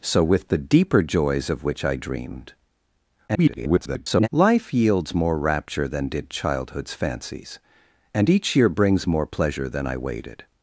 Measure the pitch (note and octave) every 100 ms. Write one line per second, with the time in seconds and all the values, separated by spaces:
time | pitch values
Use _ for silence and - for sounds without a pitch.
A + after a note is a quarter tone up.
0 | - F#2 E2 F#2 - E2 C#2 D#3 F#3+ A#2
1 | D#2 F2+ C#2+ C#2 C#2 C#2 C#2+ C#2 D2 C2+
2 | B1 B1+ B1 B1+ - _ _ _ _ _
3 | _ _ - A2 E3 - B1+ F2 - C2+
4 | - F#2+ - D3 G3+ A#3 - B2+ A2 F#2+
5 | D#2 F2 E2 D#2+ D2+ D2+ - - C#2 C#2+
6 | C#2 D2+ C#2 - D#2 C#2 C2 C#2+ C2+ -
7 | D#2+ B1 - D2+ - - _ _ _ _
8 | _ G#2+ G#2 F#3+ - C#3+ A2+ D#2+ G2+ F#2+
9 | F#2 D#2 D2 - D#2 C#2+ C2 C#2 C2+ B1+
10 | B1+ A#1 A1+ - - _